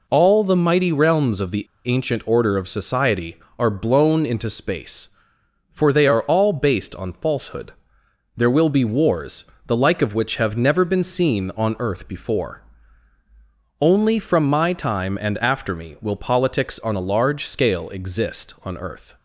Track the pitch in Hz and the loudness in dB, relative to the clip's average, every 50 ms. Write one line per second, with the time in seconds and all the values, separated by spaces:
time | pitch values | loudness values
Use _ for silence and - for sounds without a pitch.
0 | _ _ - 147 170 190 208 214 208 185 185 180 170 170 175 185 185 175 160 139 | _ _ 2 4 6 6 4 4 4 2 2 2 4 2 2 2 2 2 2 2
1 | 151 160 165 156 143 123 104 92 101 90 95 104 - _ _ _ _ 123 123 131 | 4 4 4 2 2 0 0 -2 -2 -4 -4 -6 -6 _ _ _ _ -2 -2 -2
2 | 131 - 120 110 - 113 113 120 117 107 101 98 92 - - 107 - - 135 127 | 0 -2 -4 -4 0 2 2 4 4 2 0 0 -2 -4 -4 -4 -2 -2 -2 0
3 | 139 127 104 90 82 82 82 - - _ _ - 120 113 101 92 110 113 127 143 | 0 0 0 -2 -4 -10 -12 -16 -20 _ _ -2 -2 -2 0 -2 -2 2 4 4
4 | 151 156 160 160 156 120 120 107 - 110 - - - - 95 78 64 - - - | 4 4 2 2 0 0 -2 -2 -2 -4 -6 -6 -4 -6 -6 -6 -6 -8 -8 -8
5 | - - _ _ _ _ _ _ _ _ _ _ _ _ _ - 151 147 135 147 | -8 -10 _ _ _ _ _ _ _ _ _ _ _ _ _ 0 2 2 4 4
6 | 147 135 113 113 - - 160 185 202 208 185 135 - 143 131 95 - - - - | 4 4 4 2 2 2 2 2 2 2 2 2 0 2 2 0 -2 -6 -8 -8
7 | 95 92 - _ - 156 151 135 - - - 67 - - - _ _ _ _ _ | -8 -8 -8 _ -4 -2 -2 -2 -4 -6 -8 -10 -12 -12 -20 _ _ _ _ _
8 | _ _ _ _ _ _ _ - 120 120 123 151 165 156 139 139 123 107 107 135 | _ _ _ _ _ _ _ 0 2 4 4 4 2 4 4 2 2 2 2 2
9 | 160 139 92 82 71 62 - - - _ _ _ _ - 120 120 127 156 175 - | 2 2 0 0 -4 -8 -10 -10 -12 _ _ _ _ -2 0 2 2 2 2 2
10 | 147 107 101 110 113 - - - 113 107 104 117 120 135 151 175 185 165 190 185 | -2 0 0 -2 -2 -2 -2 -2 -2 -2 0 0 0 2 2 2 0 0 0 0
11 | 175 - - - 175 156 117 101 95 95 - 110 110 110 110 - 123 110 90 - | 0 -2 0 0 2 2 2 0 -2 -4 -4 -2 -2 -2 -2 -2 -4 -4 -4 -6
12 | - - 92 90 - - 110 98 82 64 - - - - - _ _ _ - _ | -8 -12 -12 -10 -4 -2 -2 -2 -2 -6 -10 -18 -20 -20 -20 _ _ _ -20 _
13 | _ _ _ _ _ _ - - - _ _ _ _ _ _ _ 143 165 185 208 | _ _ _ _ _ _ -20 -20 -20 _ _ _ _ _ _ _ 4 4 4 4
14 | 214 220 226 220 - - 180 165 151 139 143 151 160 175 180 175 - 135 107 95 | 4 2 0 0 0 0 0 2 2 2 2 2 0 -2 -2 -4 -4 -4 -2 -2
15 | 92 95 98 101 104 104 101 - - 123 135 - - - 90 82 82 80 73 - | -2 -4 -4 -4 -4 -4 -2 -2 0 -2 -2 -2 -4 -8 -8 -8 -8 -14 -16 -8
16 | - 107 101 - - - 123 123 131 131 - - 131 - - - - 110 104 95 | -6 -6 -4 -4 -2 -2 0 2 2 0 0 -2 -2 -2 -6 -6 -4 -4 -2 -2
17 | 92 95 98 110 123 139 147 143 - - - - 139 117 95 85 85 - - 92 | -2 0 0 2 2 0 -2 -4 -6 -8 -2 0 2 2 2 0 -4 -8 -10 -8
18 | 92 95 85 117 110 - - - - - - _ - 98 90 - 92 85 - - | -6 -4 -2 -2 -2 -2 -4 -6 -8 -8 -14 _ -10 -10 -8 -8 -8 -10 -12 -12
19 | - - - _ | -20 -20 -20 _